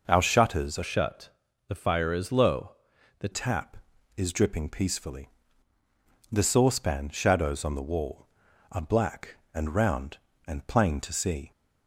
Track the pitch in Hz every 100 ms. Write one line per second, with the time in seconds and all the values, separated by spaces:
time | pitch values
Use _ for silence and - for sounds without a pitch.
0 | - 90 - - 113 78 71 85 87 -
1 | 73 - - _ _ _ _ 95 98 85
2 | 82 87 95 127 113 67 - _ _ _
3 | _ _ 101 - 127 95 - - _ _
4 | _ - 90 - 104 85 76 - 95 -
5 | 80 67 69 _ _ _ _ _ _ _
6 | _ _ _ 104 95 123 127 - - 69
7 | 71 - 101 90 76 71 76 69 69 85
8 | 69 - _ _ _ _ _ 92 80 110
9 | 101 - - - _ 80 78 85 110 65
10 | 69 - _ _ - 71 - 120 98 71
11 | - - 98 76 67 _ _ _